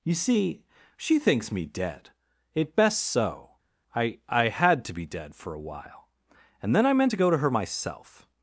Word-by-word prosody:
You 170 Hz, -, 0 dB
see, 195 Hz, +2 st, 0 dB, 0.3 s
she 320 Hz, -2 st, +2 dB
thinks 115 Hz, -, +1 dB
me 95 Hz, -5 st, -4 dB
dead; 85 Hz, -1 st, -8 dB, 0.4 s
it 155 Hz, 0 st, -2 dB
best 215 Hz, 0 st, +4 dB
so. 110 Hz, -, -2 dB, 0.4 s
I 115 Hz, -1 st, -2 dB
I 120 Hz, -1 st, +3 dB
had 160 Hz, +2 st, +3 dB
to -, -, -8 dB
be 85 Hz, -1 st, -8 dB
dead -, -, -11 dB
for -, -, -11 dB
a 75 Hz, -, -12 dB
while 75 Hz, -1 st, -14 dB, 0.6 s
and 110 Hz, +5 st, 0 dB
then 240 Hz, -, +5 dB
I 275 Hz, -, +4 dB
meant 265 Hz, -1 st, +4 dB
to 215 Hz, -, -2 dB
go 180 Hz, -1 st, +4 dB
to 165 Hz, -, +4 dB
her 145 Hz, 0 st, +1 dB
myself. 110 Hz, -6 st, -5 dB
135 Hz, 190 wpm, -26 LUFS, -, 0.6 s, then